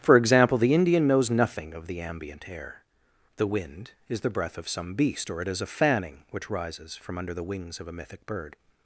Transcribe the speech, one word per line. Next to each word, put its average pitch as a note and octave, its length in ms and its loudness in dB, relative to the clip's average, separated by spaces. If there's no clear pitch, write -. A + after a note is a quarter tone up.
For C3+ 160 10
example, B2 400 6
the A#2+ 160 4
Indian E3+ 340 4
knows C3+ 220 4
nothing A2 460 0
of E2 100 -12
the F2 160 -8
ambient D#2+ 480 -12
air. D#2+ 320 -14
The A2 80 0
wind F#2+ 460 -6
is A2+ 120 -4
the B2 100 0
breath F#2 260 -4
of E2+ 100 -10
some F2+ 280 -6
beast, B2 340 0
or E2+ 120 -6
it F2+ 60 -4
is F#2+ 140 -4
a G#2 60 -6
fanning G2 640 0
which - 180 -8
rises E2+ 460 -8
from - 240 -10
under F2 160 -8
the F2 80 -6
wings F2 360 -8
of E2+ 80 -12
a E2+ 60 -12
mythic - 320 -14
bird. D#2+ 300 -10